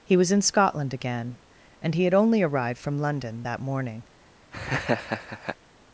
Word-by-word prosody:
He 190 - +5
was 185 +1 +4
in 200 0 +5
Scotland 180 -8 +3
again, 120 -2 -6 0.4
and 160 0 -2
he 180 - +2
had 180 0 +3
only 215 +2 +6
arrived 135 -7 0
from 145 0 -4
London 130 -6 -4
that 120 -2 -6
morning. 130 -4 -5
145 Hz, 140 wpm, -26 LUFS, 120-180 Hz, 0.4 s, only